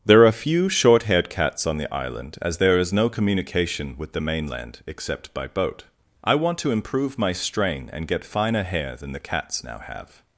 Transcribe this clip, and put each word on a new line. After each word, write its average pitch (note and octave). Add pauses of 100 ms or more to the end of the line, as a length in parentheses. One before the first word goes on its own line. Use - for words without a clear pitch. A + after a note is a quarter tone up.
There A2
are A2+
few E3
short A#2
haired F2+
cats -
on D#2
the D2+
island C2
as E2+
there F#2
is F2+
no G#2+
communication F2+
with D2+
the E2
mainland D2+
except -
by C2+
boat. F2 (380)
I B2+
want E3+
to D3
improve C3
my F#2+
strain E2
and D#2+
get E2+
finer A2
hair D#2
than C#2
the C#2
Cats -
now A1+
have. - (160)